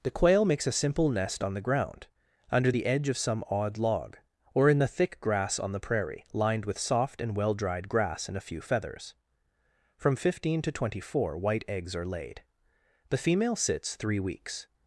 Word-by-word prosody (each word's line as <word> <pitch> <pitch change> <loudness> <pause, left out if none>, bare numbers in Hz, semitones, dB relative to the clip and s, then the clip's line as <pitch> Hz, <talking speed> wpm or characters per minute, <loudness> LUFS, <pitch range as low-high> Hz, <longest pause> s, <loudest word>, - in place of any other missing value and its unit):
The - - -1
quail 190 +5 +6
makes 150 -7 +2
a 135 - +1
simple 145 +5 +2
nest 95 -7 -2
on 95 0 -1
the 100 - -5
ground, - - -1 0.4
under 125 +1 +5
the 125 -2 +1
edge 140 +3 +1
of 130 - 0
some 110 -2 -1
odd 105 +2 -1
log, 110 0 -1 0.4
or 135 +3 +7
in 145 -1 +6
the 140 -2 +4
thick 180 +9 -1
grass 105 -2 +1
on 95 - -4
the 100 - -4
prairie, - - -2
lined 110 0 0
with 100 - -4
soft 125 +4 0
and 115 -3 -3
well 105 +1 +2
dried 95 -2 -4
grass 105 -7 0
and - - -6
a - - -10
few - - -9
feathers. - - -4 0.8
From 140 -2 +2
fifteen 160 0 0
to 160 0 -2
twenty 115 -7 -3
four - - -2
white 105 +4 0
eggs 90 -3 -5
are 85 0 -4
laid. 90 -2 -8 0.7
The 135 - +1
female 200 - +2
sits - - 0
three 105 -2 -1
weeks. 95 -2 -6
110 Hz, 200 wpm, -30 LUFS, 100-140 Hz, 0.8 s, or